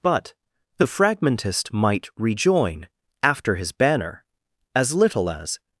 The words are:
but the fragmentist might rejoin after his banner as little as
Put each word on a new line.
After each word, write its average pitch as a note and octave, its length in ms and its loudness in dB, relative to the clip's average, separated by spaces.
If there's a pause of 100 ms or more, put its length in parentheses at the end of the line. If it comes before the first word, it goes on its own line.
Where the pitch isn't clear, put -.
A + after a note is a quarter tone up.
but D#3 320 -2 (440)
the F#3 80 6
fragmentist D3+ 840 0
might G#2 460 0
rejoin A2 720 0 (340)
after C3+ 340 0
his F2 160 -6
banner B2+ 540 -2 (500)
as B2+ 180 0
little D#3+ 360 2
as D#2 300 -8 (200)